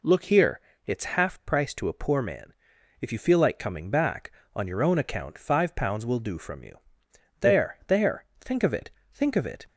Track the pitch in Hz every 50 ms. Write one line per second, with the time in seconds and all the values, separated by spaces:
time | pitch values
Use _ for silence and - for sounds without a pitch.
0 | - 151 180 180 - - 202 202 160 - - - _ _ _ _ _ - 101 -
1 | - - - - 180 190 - - _ - 156 143 143 - - - 110 82 - _
2 | - - 143 139 120 92 69 55 - - _ _ _ _ _ _ _ _ _ _
3 | - - 117 107 - - 175 170 160 123 - _ - 104 90 76 80 95 117 151
4 | 165 117 - - _ - - - _ _ _ - 101 92 90 101 131 170 185 165
5 | 135 - - 104 71 67 - - - - 143 156 175 170 _ - - 98 101 110
6 | 113 117 123 120 110 110 90 78 - - 78 69 64 50 - - _ - _ _
7 | _ _ _ - _ _ _ _ - 196 202 165 104 - - _ - - 190 208
8 | 214 156 - - _ _ _ _ - - 254 247 - 156 107 - - - _ _
9 | _ _ _ - 285 294 247 196 117 - - - - - _